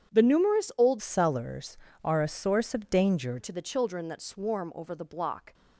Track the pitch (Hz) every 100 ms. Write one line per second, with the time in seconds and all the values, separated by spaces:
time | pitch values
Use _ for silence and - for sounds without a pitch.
0 | _ 220 233 302 403 427 - - 247 240
1 | - - 165 127 127 131 - - - _
2 | 156 160 151 - 196 202 226 233 208 185
3 | 196 180 123 123 - 175 - 262 233 180
4 | 165 156 - - 202 214 170 - 165 165
5 | 165 156 160 - - _ _